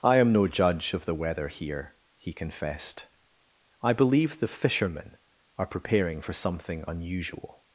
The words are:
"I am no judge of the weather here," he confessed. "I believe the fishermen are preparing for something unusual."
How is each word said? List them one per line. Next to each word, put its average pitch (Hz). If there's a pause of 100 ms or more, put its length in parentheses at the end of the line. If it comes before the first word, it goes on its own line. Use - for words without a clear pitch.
"I 131
am 120
no 101
judge 87
of 87
the 85
weather 80
here," 73 (220)
he -
confessed. - (720)
"I 120
believe 139
the 113
fishermen - (400)
are 95
preparing 90
for -
something 87
unusual." 85 (120)